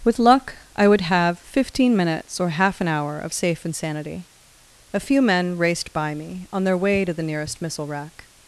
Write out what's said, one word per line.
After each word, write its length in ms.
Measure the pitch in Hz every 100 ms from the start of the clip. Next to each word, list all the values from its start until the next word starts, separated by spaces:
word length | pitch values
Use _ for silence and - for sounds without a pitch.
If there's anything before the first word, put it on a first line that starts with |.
With 140 | 233 226
luck, 380 | 233 262 - - -
I 120 | - 202
would 140 | 208
have 360 | 170 180 175 175
fifteen 580 | - 269 254 - 254
minutes 440 | 214 170 160 - -
or 100 | 180
half 320 | 156 190 185
an 60 | 175
hour 320 | 151 147 151
of 160 | 165
safe 320 | - 180 165
insanity. 640 | 165 156 160 151 151 170 175 _ - _ - _ -
A 60 | 202
few 200 | - 277
men 360 | 247 180 180 175
raced 340 | 170 170 -
by 240 | 160 151
me, 320 | 151 160 185 185
on 100 | 196
their 140 | 190 185
way 260 | 196 196
to 100 | 180
the 80 | 160
nearest 400 | 160 151 151 -
missile 240 | 160 -
rack. 440 | 147 147 151 - - _